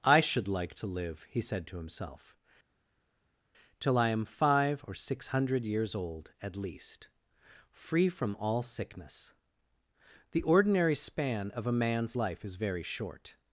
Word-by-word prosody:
"I 145 +3 +10
should 125 -9 +2
like 90 -3 -2
to 110 - -6
live," 85 -4 -6
he 120 - -1
said 95 -6 -2
to 95 - -10
himself, 80 -2 -8 1.5
"till 130 -3 +3
I 115 -1 +5
am 110 0 0
five 140 +5 +3
or - - -8
six 135 - -3
hundred 130 -2 +1
years 110 -1 -1
old 80 -3 -6
at 100 -2 -7
least, 100 -3 -7 0.6
free 175 +3 +2
from 105 - -3
all 110 +3 0
sickness. 120 -1 -5 1.0
The 165 - +1
ordinary 175 -2 +6
span 115 -11 -1
of - - -6
a 120 0 +2
man's 115 0 +1
life 105 -6 -2
is 90 -3 -7
very 95 -6 -2
short." - - -7
115 Hz, 150 wpm, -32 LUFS, 95-135 Hz, 1.5 s, I